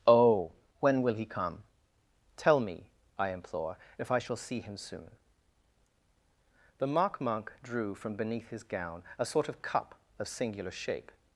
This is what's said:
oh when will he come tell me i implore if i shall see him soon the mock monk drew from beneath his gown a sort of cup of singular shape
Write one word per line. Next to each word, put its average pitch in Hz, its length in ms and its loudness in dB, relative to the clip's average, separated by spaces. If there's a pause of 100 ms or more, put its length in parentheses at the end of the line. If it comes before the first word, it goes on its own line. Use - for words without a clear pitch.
oh 117 440 8 (280)
when 135 220 2
will 123 120 2
he 107 120 -4
come 92 380 -6 (720)
tell 151 240 6
me 92 280 -6 (320)
i 98 100 0
implore 87 480 -6 (220)
if - 120 -4
i 123 80 2
shall 120 160 -4
see 117 240 -8
him 101 180 -10
soon 85 340 -14 (1700)
the 135 80 2
mock 165 340 0
monk 110 300 -2 (100)
drew 117 320 -4
from 107 220 -6
beneath 110 340 -6
his 113 140 -12
gown 87 400 -8 (160)
a 123 60 0
sort 151 220 0
of 135 140 -10
cup - 340 -4 (220)
of - 100 -6
singular 98 440 -6
shape - 400 -8 (240)